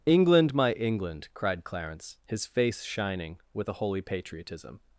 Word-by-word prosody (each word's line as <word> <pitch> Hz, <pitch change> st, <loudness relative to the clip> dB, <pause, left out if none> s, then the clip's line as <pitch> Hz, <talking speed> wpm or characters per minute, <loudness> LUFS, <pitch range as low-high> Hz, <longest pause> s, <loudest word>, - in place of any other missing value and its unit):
"England, 165 Hz, -3 st, +7 dB
my 130 Hz, -4 st, +4 dB
England!" 105 Hz, -9 st, -3 dB
cried 90 Hz, -3 st, -2 dB
Clarence, 80 Hz, -4 st, -9 dB
his 110 Hz, -1 st, -4 dB
face 120 Hz, -4 st, +1 dB
shining 95 Hz, -5 st, -5 dB
with 105 Hz, -1 st, -5 dB
a -, -, -3 dB
holy 100 Hz, -2 st, -3 dB
patriotism. 90 Hz, -3 st, -9 dB
100 Hz, 145 wpm, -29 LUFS, 90-120 Hz, -, England